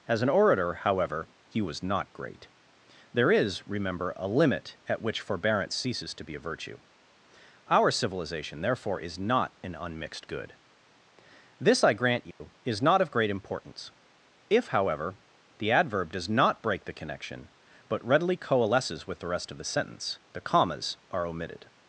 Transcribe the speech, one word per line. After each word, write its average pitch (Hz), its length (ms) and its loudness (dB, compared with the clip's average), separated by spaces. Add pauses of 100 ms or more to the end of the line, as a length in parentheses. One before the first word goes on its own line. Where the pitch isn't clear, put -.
"As 117 140 2
an 123 80 4
orator, 139 440 4
however, 85 540 0 (220)
he 113 120 -2
was 80 220 -4
not 92 280 -2
great." 58 360 -12 (640)
"There 120 180 4
is, 131 360 2
remember, 95 480 -4
a 92 120 -4
limit 113 500 2 (100)
at - 140 -2
which 107 200 -4
forbearance 101 540 0
ceases 113 400 -6
to - 80 -14
be 73 100 -12
a 71 60 -10
virtue." 73 400 -10 (920)
"Our 190 220 4
civilization, 85 680 -4
therefore, 101 380 -2
is 85 200 -10
not 107 420 0
an 90 140 -10
unmixed 80 520 -10
good." 67 280 -10 (1040)
"This, 156 240 6
I 151 100 6
grant 123 320 2
you, - 260 -16 (140)
is 110 160 -2
not 175 200 6
of 170 100 0
great 113 180 2
importance." - 640 -8 (580)
If, 226 200 2
however, 95 480 0 (420)
the 107 120 0
adverb 104 420 2
does 87 140 -6
not 127 360 2
break 98 220 -2
the 85 80 -10
connection, 69 560 -12 (380)
but 107 160 -4
readily 170 340 2
coalesces 117 680 2
with 90 140 -8
the - 80 -8
rest 87 240 -4
of 71 60 -12
the 73 60 -12
sentence, - 560 -6 (140)
the - 80 -10
commas 90 560 0 (140)
are 87 140 -2
omitted. 82 440 -8 (180)